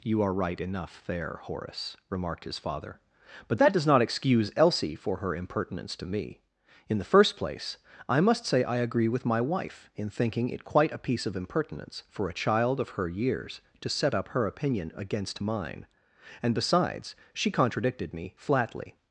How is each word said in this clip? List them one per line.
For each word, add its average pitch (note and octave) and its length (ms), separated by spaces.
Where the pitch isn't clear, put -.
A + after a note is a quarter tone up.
"You A2 200
are G2 100
right F2+ 260
enough F#2 460
there, E2+ 380
Horace," - 520
remarked F2+ 360
his - 120
father, - 420
"but A2+ 120
that G3+ 140
does E3 120
not C#3+ 160
excuse A2+ 540
Elsie C#3 400
for G2 220
her F2+ 180
impertinence F#2 640
to E2 100
me. F#2 340
In A2 80
the F#2 80
first - 320
place, C#2+ 400
I B2+ 100
must A3+ 280
say B2+ 160
I A#2+ 140
agree A#2+ 300
with A#2+ 200
my A#2 140
wife - 540
in G#2 140
thinking A#2+ 400
it - 160
quite D3+ 260
a - 140
piece A#2 220
of G2+ 80
impertinence - 760
for F#2+ 200
a E2 100
child A#2+ 400
of - 180
her F#2 100
years F#2 540
to B2+ 80
set - 260
up F#2+ 140
her A#2+ 180
opinion G2+ 480
against G2+ 480
mine; F#2+ 440
and A#2+ 120
besides, A#2 600
she - 160
contradicted A2+ 640
me E2 240
flatly." - 600